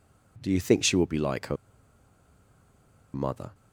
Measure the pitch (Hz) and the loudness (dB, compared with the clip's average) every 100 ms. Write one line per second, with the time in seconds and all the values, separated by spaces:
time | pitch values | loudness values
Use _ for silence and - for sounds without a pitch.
0 | _ _ _ - 98 92 - 117 - 95 | _ _ _ -8 0 0 4 4 4 2
1 | 82 76 73 65 - 71 _ _ _ _ | 2 0 -2 -4 -6 -8 _ _ _ _
2 | _ _ _ _ _ _ _ _ _ _ | _ _ _ _ _ _ _ _ _ _
3 | _ 67 67 62 50 - _ | _ -4 -4 -4 -12 -16 _